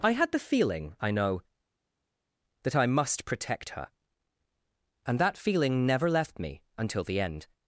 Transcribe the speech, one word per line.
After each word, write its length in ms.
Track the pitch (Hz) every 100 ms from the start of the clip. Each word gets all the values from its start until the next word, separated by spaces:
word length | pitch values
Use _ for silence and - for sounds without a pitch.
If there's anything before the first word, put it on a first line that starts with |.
I 100 | 214
had 180 | 233 339
the 80 | 320
feeling, 560 | - 262 139 80 76 -
I 120 | 107
know, 320 | 104 101 92 _ _ _ _ _ _ _ _ _ _ _ _
that 120 | 135
I 120 | 143 123
must 400 | 139 143 - -
protect 440 | 123 - 120 -
her. 180 | - 67 _ _ _ _ _ _ _ _ _ _ _
And 140 | - 123
that 180 | 185 -
feeling 480 | - 185 139 131
never 240 | 127 131 170
left 300 | 165 156 -
me 240 | 80 71 _ -
until 260 | 113 104
the 160 | 87 98
end. 300 | 92 78 - _